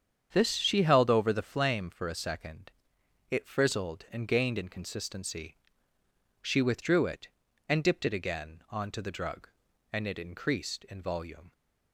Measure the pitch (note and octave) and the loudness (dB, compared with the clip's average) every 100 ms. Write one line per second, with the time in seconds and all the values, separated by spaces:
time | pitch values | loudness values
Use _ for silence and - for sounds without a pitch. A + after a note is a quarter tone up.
0 | _ _ _ F3 A3+ - - G3+ D#3+ C3+ | _ _ _ 2 2 0 2 2 6 8
1 | B2 A2+ G#2+ G#2+ - C#3 C#3 A2+ F2+ - | 8 4 4 -2 -4 -2 0 0 -6 -6
2 | F2 D#2+ - D#2+ E2+ D#2+ - _ _ _ | -6 -4 -6 -6 -10 -14 -20 _ _ _
3 | _ _ _ B2+ - - C3+ G#2+ F2+ E2 | _ _ _ -4 -2 0 2 2 -4 -8
4 | - A#2+ A2+ A#2+ B2+ A2 F#2 G2 E2+ - | -10 -8 0 2 2 -2 -6 -10 -10 -8
5 | - G2 F#2 E2 D#2+ _ _ _ _ _ | -8 -8 -8 -10 -12 _ _ _ _ _
6 | _ _ _ _ - C#3 B2 A2+ - F3 | _ _ _ _ 0 2 2 0 2 4
7 | G#2 - - _ _ _ - D#3 E3 E3+ | 4 -2 -14 _ _ _ -2 2 4 2
8 | B2+ G2+ F2+ D#2+ D2+ E2 _ G#2+ G#2 A2 | -2 -2 -2 -4 -8 -16 _ -6 -6 -6
9 | G2 F2 E2+ - - _ _ _ _ G#2+ | -8 -4 -6 -6 -16 _ _ _ _ -4
10 | G#2 F2 F2 F2 - A#2 - - - G2 | -4 -6 -10 -4 -2 -2 -4 -12 -12 -8
11 | F#2 F2 E2+ D#2 E2+ _ _ _ _ | -4 -4 -6 -14 -20 _ _ _ _